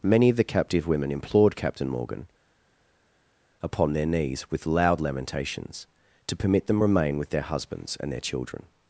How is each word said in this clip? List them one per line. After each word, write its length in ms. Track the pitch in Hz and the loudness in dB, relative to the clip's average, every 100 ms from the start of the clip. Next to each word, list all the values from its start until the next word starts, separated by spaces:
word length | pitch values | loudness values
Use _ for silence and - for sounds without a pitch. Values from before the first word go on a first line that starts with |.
Many 260 | 98 113 123 | 4 6 6
of 60 | |
the 80 | 120 | 4
captive 440 | - 98 - 87 80 | 0 0 0 -2 0
women 240 | 78 69 | -2 0
implored 440 | 71 - 104 104 | -6 2 4 4
Captain 320 | - 73 - 67 | 4 -6 -4 -6
Morgan, 400 | 62 60 50 - _ _ _ _ _ _ _ _ _ _ _ _ _ | -4 -8 -10 -14 _ _ _ _ _ _ _ _ _ _ _ _ _
upon 300 | 87 - 80 | -6 0 0
their 140 | 76 78 | 2 0
knees, 440 | 82 71 65 - | 0 -2 -6 -6
with 160 | 80 80 | -6 0
loud 340 | 80 87 82 | 2 4 2
lamentations, 880 | 76 67 67 73 69 - 50 - - _ _ _ - | -2 -4 -6 -6 -6 -8 -12 -16 -20 _ _ _ -10
to 100 | 92 | -2
permit 300 | 98 95 - | 2 2 2
them 160 | 107 | 2
remain 380 | 104 95 76 71 | 4 4 2 -2
with 120 | 71 | -2
their 120 | 76 | -4
husbands 560 | 71 73 - 50 50 - | -2 -6 -6 -12 -12 -10
and 140 | 73 | -8
their 80 | 60 | -6
children. 440 | - 65 64 - - _ | -6 -6 -6 -12 -18 _